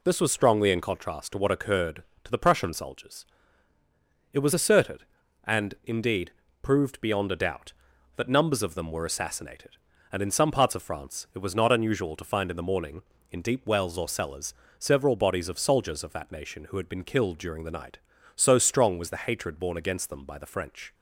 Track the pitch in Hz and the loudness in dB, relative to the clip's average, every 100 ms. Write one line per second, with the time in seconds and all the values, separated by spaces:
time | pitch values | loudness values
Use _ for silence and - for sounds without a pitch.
0 | - 180 160 - 127 107 101 90 - 92 | 0 2 0 6 6 8 4 4 0 -6
1 | - 78 - 101 98 92 - 95 85 78 | -6 -8 -10 -2 0 0 2 0 0 -4
2 | - _ - 123 170 - 92 82 69 67 | -20 _ -6 2 2 2 0 -6 -10 -12
3 | - - - _ _ _ _ _ _ _ | -18 -20 -20 _ _ _ _ _ _ _
4 | _ _ _ 147 143 165 - 208 - 80 | _ _ _ 0 2 2 6 6 6 -8
5 | _ _ _ _ - 110 101 - - 113 | _ _ _ _ -2 0 0 -8 -4 -2
6 | 117 104 87 _ _ _ - 139 139 - | 0 0 -4 _ _ _ 0 2 2 -2
7 | 110 101 101 90 90 67 - _ _ _ | -2 0 0 -2 -2 -4 -16 _ _ _
8 | _ - 123 139 160 131 101 90 82 80 | _ -8 2 4 4 0 -2 -4 -6 -6
9 | 82 - 82 - - 80 - _ _ _ | -4 -4 -6 -8 -12 -16 -20 _ _ _
10 | _ 95 101 - 156 139 127 - - 76 | _ -4 -2 2 2 4 2 2 -6 -8
11 | 69 - - - 95 101 113 120 110 104 | -8 -12 -12 -8 -2 2 4 4 4 0
12 | 85 78 - 101 92 85 87 95 76 82 | -4 -6 -2 -2 -2 -4 -2 -2 -2 -12
13 | _ _ _ 90 98 131 - 104 92 85 | _ _ _ -6 -4 -4 0 0 0 -4
14 | 82 - 78 69 - - _ _ - 143 | -4 -4 -6 -6 -12 -14 _ _ 0 4
15 | 139 107 98 90 87 87 - 135 92 78 | 4 4 2 2 -4 -4 2 2 0 -8
16 | 80 82 73 78 73 - 76 98 85 92 | -8 -12 -12 -12 -12 -14 -8 -8 -6 -10
17 | 90 139 101 80 87 80 80 80 - - | -2 0 0 -2 -8 -8 -8 -10 -12 -20
18 | _ _ - - - 127 - - 113 87 | _ _ -20 0 6 6 6 4 2 2
19 | 85 92 - 113 85 78 90 85 87 92 | -6 -6 -4 -4 -6 -6 -4 -4 -4 -4
20 | - 71 67 73 - 98 73 - - _ | -6 -10 -12 -14 -10 -8 -8 -14 -20 _